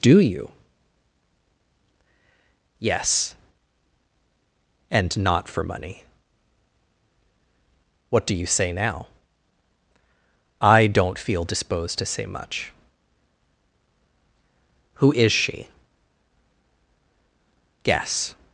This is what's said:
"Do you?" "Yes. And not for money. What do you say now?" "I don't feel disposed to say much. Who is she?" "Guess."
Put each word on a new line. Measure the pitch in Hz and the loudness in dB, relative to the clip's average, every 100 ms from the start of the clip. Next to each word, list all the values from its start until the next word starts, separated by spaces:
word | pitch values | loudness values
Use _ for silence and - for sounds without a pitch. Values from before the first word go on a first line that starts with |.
"Do | 120 190 | 8 6
you?" | 147 76 - - _ _ _ _ _ _ _ _ _ _ _ _ _ _ _ _ _ _ _ _ _ _ | 6 -2 -10 -16 _ _ _ _ _ _ _ _ _ _ _ _ _ _ _ _ _ _ _ _ _ _
"Yes. | 107 90 - - - - _ _ _ _ _ _ _ _ _ _ _ _ _ _ _ | -4 -2 -2 -4 -4 -10 _ _ _ _ _ _ _ _ _ _ _ _ _ _ _
And | 117 90 | -2 0
not | 104 95 87 - | -2 0 0 -2
for | - | -8
money. | 87 95 - - - _ _ _ _ _ _ _ _ _ _ _ _ _ _ _ _ _ _ _ _ | -6 -10 -12 -16 -20 _ _ _ _ _ _ _ _ _ _ _ _ _ _ _ _ _ _ _ _
What | 117 - | -2 0
do | |
you | 92 90 | -4 -2
say | - 90 | -2 -2
now?" | 90 107 - - _ _ _ _ _ _ _ _ _ _ _ _ _ _ _ | -2 -4 -6 -14 _ _ _ _ _ _ _ _ _ _ _ _ _ _ _
"I | 104 110 110 | 6 6 6
don't | 101 90 - | 2 0 -4
feel | - 90 | -4 -4
disposed | 85 - - 87 85 - | -4 -8 -4 -4 -4 -6
to | - | -8
say | - | -8
much. | 104 92 - - - - _ _ _ _ _ _ _ _ _ _ _ _ _ _ _ _ _ _ _ _ _ | -10 -12 -10 -12 -12 -18 _ _ _ _ _ _ _ _ _ _ _ _ _ _ _ _ _ _ _ _ _
Who | - 139 | 2 2
is | 123 110 | 4 2
she?" | - - - - _ _ _ _ _ _ _ _ _ _ _ _ _ _ _ _ _ _ _ _ _ | 2 -2 -6 -18 _ _ _ _ _ _ _ _ _ _ _ _ _ _ _ _ _ _ _ _ _
"Guess." | - 78 - - - - _ | -2 -2 -2 -8 -8 -14 _